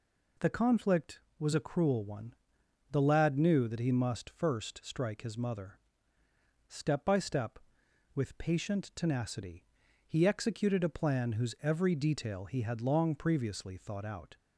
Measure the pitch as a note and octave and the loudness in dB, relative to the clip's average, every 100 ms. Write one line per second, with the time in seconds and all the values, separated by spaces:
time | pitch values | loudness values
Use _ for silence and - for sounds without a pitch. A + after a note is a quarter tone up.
0 | _ _ _ _ E3 - A#3+ A#3 G3+ F3 | _ _ _ _ -2 2 2 4 4 2
1 | - - _ _ D3+ D3+ - F#3 D#3+ A#2+ | 2 -20 _ _ 0 0 0 2 2 2
2 | G2+ G#2 A2+ - _ _ _ _ _ C#3+ | -2 -10 -12 -16 _ _ _ _ _ 2
3 | C#3 D3+ D#3 C3+ E3 D3+ A#2 A#2 B2 B2 | 4 6 4 4 4 4 2 -2 0 2
4 | B2 A2+ - - E3 A#2 - - - - | 0 -2 -10 -4 -2 -2 -6 -14 -12 -6
5 | A#2+ G#2 A#2+ A2 A#2+ A2 F#2+ - _ _ | -6 -6 -8 -6 -6 -6 -10 -18 _ _
6 | _ _ _ _ _ _ _ - - C#3+ | _ _ _ _ _ _ _ -6 -2 0
7 | - G3+ - D3 A2+ - - _ _ _ | 2 2 2 -4 -4 -10 -20 _ _ _
8 | _ C3+ C3 - - E3+ - G3+ - - | _ -4 -4 -4 -2 -2 0 -4 -4 -4
9 | E3+ C3 A2 - F#2+ E2+ _ _ _ _ | -2 0 -4 -8 -10 -14 _ _ _ _
10 | _ D#3 F3+ G3+ A#3+ F3+ G#3 F#3+ E3+ - | _ 2 2 2 -4 0 0 2 0 0
11 | D#3 C3 A#2+ A2 A#2+ - D3 D#3+ F#3 D#3 | 0 0 0 -2 -2 -2 -2 0 2 2
12 | D3+ D3 A#2 F#2 G2+ C3 A2 A#2 A#2+ D3+ | 0 0 -4 -6 -6 -4 -4 -2 2 2
13 | E3 D3 E3 D#3+ A2+ G2 F#2+ F#2+ - G2+ | 2 0 0 0 -2 -6 -10 -12 -10 -8
14 | G#2 G2 D#2+ - _ | -8 -10 -12 -20 _